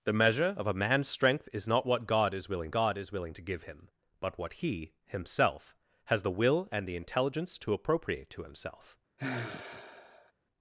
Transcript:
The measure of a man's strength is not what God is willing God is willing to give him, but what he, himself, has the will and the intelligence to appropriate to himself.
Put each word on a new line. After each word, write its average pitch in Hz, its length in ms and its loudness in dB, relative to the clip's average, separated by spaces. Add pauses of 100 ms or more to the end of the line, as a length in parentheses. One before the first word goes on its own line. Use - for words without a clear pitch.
The 107 100 2
measure 113 440 4
of 98 80 -4
a 101 80 2
man's 117 340 2
strength 131 460 2
is 107 140 -4
not 117 180 4
what 120 220 2
God 107 260 4
is 95 160 -6
willing 85 220 -4
God 110 260 2
is 98 160 -8
willing 87 220 -6
to - 80 -12
give 87 240 -6
him, 80 240 -16 (320)
but 95 180 -4
what - 160 -6
he, 90 380 -4 (120)
himself, 90 720 -2 (300)
has 107 180 2
the 98 80 2
will 131 400 4
and 104 160 -2
the 90 80 -4
intelligence 131 640 -2
to - 140 -2
appropriate 98 580 -2
to 82 140 -12
himself. - 520 -14 (1600)